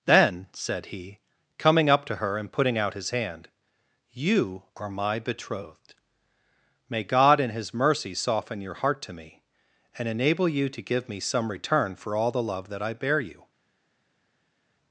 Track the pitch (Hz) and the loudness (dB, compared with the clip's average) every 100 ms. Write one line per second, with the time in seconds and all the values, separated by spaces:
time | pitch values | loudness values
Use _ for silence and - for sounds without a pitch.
0 | - 170 139 90 95 - - 95 - 98 | 6 6 6 0 -12 -12 -6 -6 -6 -10
1 | 90 101 _ _ _ - 156 165 151 143 | -12 -16 _ _ _ 0 4 6 6 4
2 | - 104 104 104 104 - 127 113 104 98 | 2 -4 -2 -4 -4 0 2 2 -2 -4
3 | 90 123 104 80 82 _ _ _ _ _ | -4 -4 -4 -8 -16 _ _ _ _ _
4 | _ 120 156 220 104 92 _ - 104 98 | _ -4 2 2 0 -6 _ -10 -8 -4
5 | 104 110 113 113 - 104 82 - _ - | -2 -2 -4 -8 -6 -8 -8 -18 _ -20
6 | _ _ _ _ _ _ _ _ _ 113 | _ _ _ _ _ _ _ _ _ -6
7 | 104 127 139 147 123 113 107 117 139 147 | 0 6 8 8 4 -4 -6 0 2 2
8 | 98 90 - 107 - 107 95 - 135 139 | -4 -4 0 0 -2 -8 -8 -2 -2 -2
9 | - 85 78 - _ _ _ _ _ - | -8 -14 -16 -20 _ _ _ _ _ -6
10 | 117 110 139 165 180 143 139 139 104 123 | -4 2 2 2 0 0 -2 -4 -2 -2
11 | 123 101 - 127 113 95 - 156 104 92 | -2 -8 -2 0 0 -4 0 0 0 -4
12 | 107 107 117 123 113 95 95 101 107 117 | -2 0 2 0 -2 -4 -6 -6 -4 -4
13 | 135 151 98 73 - _ _ _ _ _ | 0 0 -2 -12 -20 _ _ _ _ _
14 | _ _ _ _ _ _ _ _ _ | _ _ _ _ _ _ _ _ _